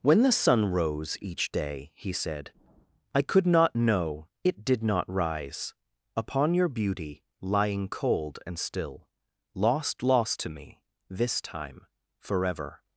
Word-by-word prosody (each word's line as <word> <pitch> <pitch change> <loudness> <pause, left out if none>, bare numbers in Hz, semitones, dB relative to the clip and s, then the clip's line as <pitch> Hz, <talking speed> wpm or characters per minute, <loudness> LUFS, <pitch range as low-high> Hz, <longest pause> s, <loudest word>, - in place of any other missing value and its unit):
"When 155 - +7
the 265 - +6
sun 120 - +5
rose 80 -5 -1
each 95 -4 -3
day," 75 0 -4
he 95 - -6
said, 75 -5 -4 0.6
"I 140 - +5
could 190 +7 +4
not 165 -4 +5
know 90 -10 +1 0.2
it 180 -12 0
did 130 -3 +2
not 105 -5 +1
rise 80 -6 -3 0.4
upon 140 +9 +1
your 180 -1 +4
beauty, 95 - -4 0.2
lying 100 0 0
cold 75 -5 -2
and 90 -2 -7
still, - - -5 0.5
lost 120 +10 +1
lost 125 -3 +3
to - - -3
me 80 -1 -14 0.2
this 115 +6 0
time, - - -10 0.3
forever." 90 -6 -3
100 Hz, 140 wpm, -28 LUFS, 80-125 Hz, 0.6 s, When